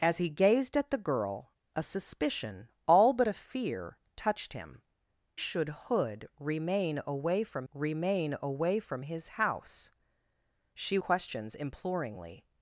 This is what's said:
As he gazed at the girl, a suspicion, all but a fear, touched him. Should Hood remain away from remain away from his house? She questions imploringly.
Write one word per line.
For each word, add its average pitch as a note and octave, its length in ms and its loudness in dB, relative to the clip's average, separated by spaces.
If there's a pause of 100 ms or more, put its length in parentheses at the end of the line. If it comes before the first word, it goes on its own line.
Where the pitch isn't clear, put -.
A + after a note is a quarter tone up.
As E3 160 2
he F3 120 0
gazed G#3 460 4
at C#4+ 140 2
the C#4 80 0
girl, B2 540 -2 (240)
a D#3+ 80 0
suspicion, - 840 -2 (180)
all G#3 260 8
but A#3+ 140 4
a - 60 0
fear, A#2+ 680 -6 (160)
touched - 380 -2
him. D#2+ 280 -12 (540)
Should D#3 360 -2 (160)
Hood A2+ 420 -2 (100)
remain D#3+ 680 0
away D#3+ 360 0
from C3 300 -6
remain D#3 680 0
away E3 360 0
from C3 240 -6
his D#3+ 280 -8 (100)
house? - 500 -2 (840)
She - 240 -2
questions D3+ 580 0
imploringly. B2 920 -6 (160)